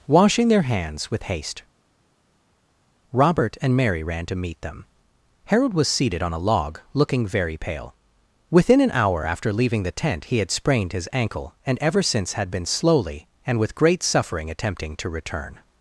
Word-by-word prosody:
Washing 200 +10 +6
their 215 -4 +5
hands 85 - -4
with - - -5
haste, - - -6 1.5
Robert 135 - +3
and 130 -3 +2
Mary 115 -11 +1
ran 85 +1 -6
to 95 - -6
meet 90 -3 -7
them. - - -12 0.6
Harold 230 +3 +2
was 150 -4 +3
seated 120 -8 +1
on 85 -1 -3
a 80 - -5
log, 90 -5 -1 0.2
looking 135 -5 +1
very 90 -5 -2
pale. - - -9 0.6
Within 180 +11 +7
an 255 -4 +3
hour 95 - +1
after 85 +7 -2
leaving 115 -1 0
the 90 - -4
tent - - -3
he - - -1
had - - -2
sprained 110 - 0
his 90 -3 -6
ankle, 120 -5 -4
and 130 -2 -1
ever 160 +7 +2
since 100 - 0
had 100 -3 -4
been 90 -2 -6
slowly 110 - +1 0.2
and 125 -3 0
with 110 - -1
great 165 +2 +4
suffering 85 - 0
attempting 80 -3 -6
to 90 - -6
return. 80 -2 -9
110 Hz, 175 wpm, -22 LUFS, -, 1.5 s, Within